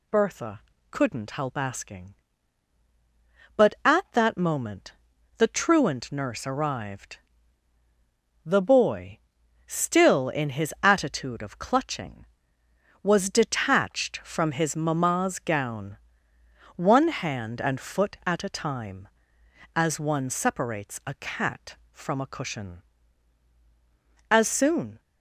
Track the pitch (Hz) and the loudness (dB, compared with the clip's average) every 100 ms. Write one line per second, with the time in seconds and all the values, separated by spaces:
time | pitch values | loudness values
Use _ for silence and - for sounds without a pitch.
0 | _ 214 202 - 113 101 _ _ _ - | _ 2 2 -2 -12 -12 _ _ _ 0
1 | 285 127 104 - 131 147 135 - - 95 | 0 0 -8 -6 -6 -4 -6 -6 -12 -16
2 | 92 - _ _ _ _ _ _ _ _ | -16 -20 _ _ _ _ _ _ _ _
3 | _ _ _ _ - - 214 - 262 320 | _ _ _ _ -12 4 4 4 2 2
4 | - 247 226 - 175 151 113 95 - _ | 2 0 0 2 0 0 -4 -10 -16 _
5 | _ _ _ _ 226 - - 330 226 127 | _ _ _ _ 0 0 2 4 4 -2
6 | - 143 135 107 139 135 151 131 104 101 | -6 -6 -6 -6 -8 -4 -2 -4 -8 -12
7 | - - _ _ _ _ _ _ _ _ | -16 -20 _ _ _ _ _ _ _ _
8 | _ _ _ _ 160 196 185 269 190 98 | _ _ _ _ 0 0 6 6 6 -2
9 | 92 104 _ _ _ _ - - - 330 | -10 -18 _ _ _ _ -12 -6 2 6
10 | 330 165 127 - 151 131 156 - 196 196 | 6 6 0 -2 -4 -2 -4 2 4 4
11 | 147 - 135 113 104 - - - - - | 0 -6 -8 -10 -12 -12 -2 -2 -2 -10
12 | 82 58 57 _ _ _ _ _ _ _ | -12 -16 -20 _ _ _ _ _ _ _
13 | 196 208 190 233 220 - - 247 107 - | 4 4 4 2 2 0 2 2 2 -6
14 | - - - - 156 143 156 160 160 160 | -8 -10 -10 -2 -2 0 -2 -2 -2 2
15 | 175 180 190 175 - 156 127 110 98 98 | 2 0 -4 -6 -2 -2 -2 -8 -12 -16
16 | _ _ _ _ _ _ - - 180 247 | _ _ _ _ _ _ -20 -2 4 6
17 | 330 - 165 131 110 117 - - - - | 4 -2 -4 -4 -6 -4 -2 -2 -4 -2
18 | 202 - - 170 196 - 156 131 107 95 | -2 -2 -6 -4 -6 -6 -6 -6 -8 -12
19 | 101 _ _ _ _ _ - - 165 151 | -18 _ _ _ _ _ -6 -2 -2 -2
20 | 147 143 131 - 247 - 123 107 101 - | -2 -2 -2 -2 -2 -2 -6 -6 -10 -12
21 | - - - - 185 - - - _ - | -12 -12 -12 -4 -6 -6 -18 -20 _ -14
22 | - 135 131 - 127 117 98 87 _ _ | -6 -6 -6 -8 -10 -8 -10 -14 _ _
23 | _ _ _ _ _ _ _ _ _ _ | _ _ _ _ _ _ _ _ _ _
24 | _ _ _ 226 220 - 277 330 117 107 | _ _ _ 4 4 0 0 0 -4 -12
25 | _ _ | _ _